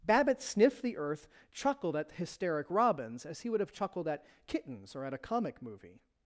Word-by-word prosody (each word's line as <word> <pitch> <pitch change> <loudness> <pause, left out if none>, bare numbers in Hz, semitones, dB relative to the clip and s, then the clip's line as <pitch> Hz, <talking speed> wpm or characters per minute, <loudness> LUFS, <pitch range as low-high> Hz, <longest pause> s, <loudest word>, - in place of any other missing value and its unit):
Babbitt 265 +4 +6
sniffed 245 0 +5
the 240 -4 -2
earth, 150 0 -4 0.2
chuckled 270 - 0
at 150 0 -3
hysteric 165 -2 -2
robins 180 - +3
as 165 +5 -10
he 240 - -4
would 220 -1 +2
have 200 - -1
chuckled 190 -4 -4
at 150 -1 -3 0.2
kittens 120 - -6
or 135 0 -6
at 135 - -5
a - - -4
comic 225 - -2
movie. 100 -7 -15
175 Hz, 190 wpm, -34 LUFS, 145-230 Hz, 0.2 s, Babbitt